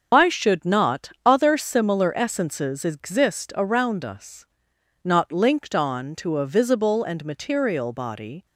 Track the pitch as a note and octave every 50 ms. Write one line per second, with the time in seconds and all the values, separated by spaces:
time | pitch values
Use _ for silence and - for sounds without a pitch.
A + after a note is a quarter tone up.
0 | _ _ A#3 C#4 E4+ F4+ - - - A3 F#3+ E3 - F3 G3 G#3+ F#3 B2 B2+ -
1 | - - - _ _ A#3+ C4 C4 D4+ D4 D#4 C#4 - - - B3 A3 G3+ G3+ G3
2 | F#3+ F3 - - A#3+ A3 - - F3+ D#3 - - D3+ C3+ C3+ C#3+ - E3+ D#3 C#3+
3 | - - F3 B3+ C#4+ A3 - - - - - - G3+ G3 A3+ A#3+ B3+ A#3+ A3 F3+
4 | C#3 A2 F#2+ G2+ - - - - _ _ _ _ _ _ _ _ _ _ _ _
5 | _ F3+ F3 F3 E3+ _ - F3 G#3+ B3+ D4+ D4 - - - F3+ D3 C#3 B2+ B2
6 | C3 C#3 D#3+ - - F3 D#3 D3 C#3+ C3+ C#3+ G#3+ B3 A#3+ C4 G#3+ A3 G#3+ G#3+ A3+
7 | A3+ - E3+ D#3+ D3 D#3 D3+ - - - C#4+ C#4+ C#4 A#3 F3+ C#3+ A#2+ A#2+ A#2 B2+
8 | B2+ A#2 G#2+ G#2 G#2+ G#2+ C3 F3 _ _ _